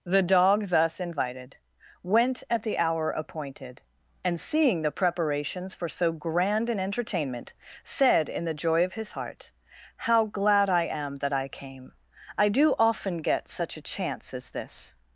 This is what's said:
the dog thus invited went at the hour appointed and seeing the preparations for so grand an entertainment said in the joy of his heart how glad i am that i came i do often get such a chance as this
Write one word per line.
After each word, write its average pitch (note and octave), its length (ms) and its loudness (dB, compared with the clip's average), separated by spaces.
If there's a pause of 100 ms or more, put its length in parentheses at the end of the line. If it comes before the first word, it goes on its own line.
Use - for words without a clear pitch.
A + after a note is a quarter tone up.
the F#3+ 200 2
dog F#3+ 460 4
thus E3 300 2
invited C3 580 -4 (440)
went A#3 480 2
at A3+ 140 0
the G#3 160 -2
hour E3 320 0
appointed C#3 720 -8 (400)
and F3 160 0
seeing C4+ 420 2
the D#3 80 0
preparations E3 880 -2
for F3 120 -4
so E3 240 0
grand F#3 600 0
an G#3+ 80 -2
entertainment F#3 760 -4 (300)
said G#3 440 2
in E3+ 180 -4
the D#3+ 100 -2
joy E3 280 2
of F#3 100 -2
his A3 180 -6
heart - 400 -10 (440)
how A3+ 300 2
glad G3+ 460 2
i F3 140 4
am D3 320 -4
that C#3+ 160 -2
i C3+ 160 0
came C3+ 440 -14 (420)
i G#3 140 2
do C#4 300 4
often A3 400 0
get D3 280 -2
such - 300 -4
a D3+ 40 -12
chance - 520 -4
as B2+ 160 -6
this - 460 -4 (200)